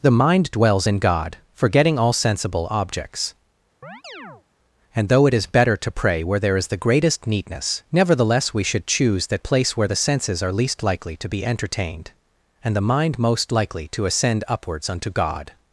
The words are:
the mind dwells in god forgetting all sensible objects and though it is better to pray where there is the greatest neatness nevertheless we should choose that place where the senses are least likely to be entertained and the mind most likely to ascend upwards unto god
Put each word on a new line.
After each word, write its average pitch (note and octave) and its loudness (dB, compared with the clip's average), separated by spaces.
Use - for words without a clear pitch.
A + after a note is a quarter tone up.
the C#3+ 6
mind D3+ 4
dwells G#2+ 2
in G2+ 2
god E2+ 0
forgetting C#3+ 4
all A#2 4
sensible F#2 -2
objects - -6
and A2 -2
though C3+ 6
it B2+ 2
is G2+ 0
better B2 2
to - -6
pray E2+ 0
where G2 -2
there G2 0
is F#2 -2
the G#2 -4
greatest D3 0
neatness G2 -4
nevertheless C3+ 2
we G#2 0
should - -2
choose G#2+ 0
that - -4
place - 0
where G#2+ 0
the G2 -2
senses A#2 -2
are F#2 -2
least A2+ -2
likely F2 -2
to - -10
be G2 -4
entertained F#2+ -4
and A2 0
the G2+ 2
mind C3+ 0
most A#2 0
likely G2 -2
to - -4
ascend A2 0
upwards F2 -6
unto F#2 -6
god D#2 -4